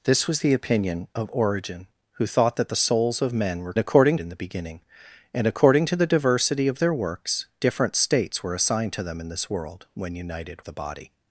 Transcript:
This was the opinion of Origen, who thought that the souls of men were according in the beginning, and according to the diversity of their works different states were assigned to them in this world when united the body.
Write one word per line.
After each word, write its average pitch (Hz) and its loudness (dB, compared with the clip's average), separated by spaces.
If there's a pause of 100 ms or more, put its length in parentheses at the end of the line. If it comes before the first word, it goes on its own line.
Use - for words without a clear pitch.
This - 2
was 160 -2
the 143 4
opinion 98 0
of 110 -4
Origen, 98 -2 (260)
who 117 0
thought 117 2
that - -2
the 110 -6
souls 117 0
of 127 -2
men 95 0
were 90 -8
according 143 4
in 85 -8
the 85 -10
beginning, 85 -8 (520)
and 113 0
according 139 6
to 180 -2
the 175 2
diversity 139 2
of 131 -2
their 170 0
works 90 -4 (140)
different 123 0
states - 0
were 90 -6
assigned 110 -2
to 101 -6
them 82 -8
in 82 -10
this 82 -8
world 87 -8
when 87 -8
united 85 -10
the 85 -14
body. 73 -10 (200)